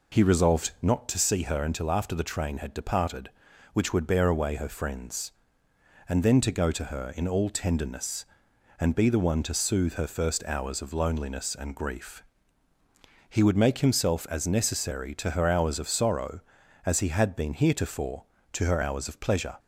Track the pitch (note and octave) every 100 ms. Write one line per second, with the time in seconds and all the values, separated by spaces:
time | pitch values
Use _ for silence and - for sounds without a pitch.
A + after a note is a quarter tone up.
0 | _ - F#2+ E2+ E2+ E2 - - F2 A#2+
1 | - - - G2 E2+ D2+ D2+ D#2+ D#2+ F#2
2 | - E2+ D#2+ - D2 C#2+ D2 - - G2
3 | E2+ C2 C2 _ _ - - G#2+ G2 F#2
4 | D#2 F#2 F2+ D#2+ D2+ C#2+ D2+ - D2+ C2
5 | B1 - - _ _ _ _ _ _ -
6 | - F2+ G2+ B2+ A2+ F#2 E2+ - D2+ C#2
7 | C2 - F2+ F#2 G2+ - F#2 E2 C#2 B1
8 | - - - _ _ _ _ - E2+ E2
9 | A2+ A#2 F2 D#2+ D#2 E2 - G2+ F2 -
10 | D#2 - E2 - D#2 D2 C2 C2 C#2 D#2+
11 | E2 D#2+ C#2 C2 - C2+ C#2+ C#2 D2 B1
12 | - - _ _ _ _ _ _ _ _
13 | - _ _ A2+ G#2 G2 A#2 C3 C#3+ A#2+
14 | F2 E2 - D#2+ F2 F2 - - - C2+
15 | C2 D2 F#2 E2 E2+ F2 D#2+ D2 D2+ -
16 | A#2 D2+ C2+ D#2+ _ _ _ _ - E2+
17 | F#2 E2+ G#2+ E2+ D#2 C#2+ D#3 - - -
18 | C2+ C#2 _ _ _ - F2 E2+ C#2+ C#2
19 | - - - F#2+ C#2 -